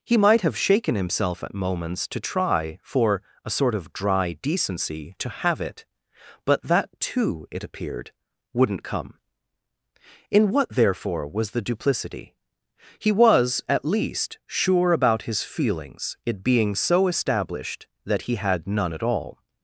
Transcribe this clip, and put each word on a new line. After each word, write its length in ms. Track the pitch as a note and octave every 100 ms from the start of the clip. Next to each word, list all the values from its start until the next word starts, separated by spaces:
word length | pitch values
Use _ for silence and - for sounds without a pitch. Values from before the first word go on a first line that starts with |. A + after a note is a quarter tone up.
He 140 | - A#3
might 240 | G3+ A3+
have 160 | D#3+ A2
shaken 380 | - G3+ -
himself 480 | A2 F2+ - F#2+ F2
at 100 | -
moments 540 | G2 F#2 F2+ E2 F2+ -
to 120 | -
try, 600 | - F#3 F3+ E2+ D#2+ D#2+
for 400 | - C3 A2+ G2 _ _
a 40 | -
sort 260 | - C3
of 180 | G#2+ D#2
dry 400 | - G2+ F#2+ F2+
decency, 840 | E2+ C#3 F3 - F2 - D#2 D#2 -
to 100 | A#2
have 320 | - F3 C3+
it; 240 | D#2+ - - _ _ _ - -
but 200 | - C#3+
that 260 | C3 F3+ - _
too, 480 | - B3+ G3 D#2+ D#2
it 120 | F#2
appeared, 480 | - - D#2+ B1 - _ _ _ _
wouldn't 320 | A#2+ B2 G2
come. 360 | - F2+ D2 - _ _ _ _ _ _ _ _ - - _
In 180 | G#3 G#3+
what 200 | B3 -
therefore 580 | A2+ G#2+ F#2 G2+ E2+ D2
was 240 | F#2+ G#2+
the 100 | A#2+
duplicity? 720 | G#2 A#2 C#3+ C3 - B1+ - _ _ _ _ _ - _
He 140 | G#3+
was 500 | G3+ A#3 D#3 B2 - -
at 180 | C#3
least 540 | D3+ G#3+ A#2 - - - _
sure 460 | - F#3 F3+ F3+
about 300 | D#3 B2 A2+
his 200 | - A2
feelings 760 | - - C3 E2 D2 - - -
it 180 | - G2+
being 320 | A2 B2 G#2
so 320 | G2+ - F3 F#3+
established 800 | F3 - A2+ E2+ D#2+ C2 - - _
that 180 | G2 G2+
he 120 | -
had 320 | A2+ G2 F#2 F2+
none 260 | G#2 F2
at 100 | D#2+
all. 360 | A#2 G2+ C2+ - _ _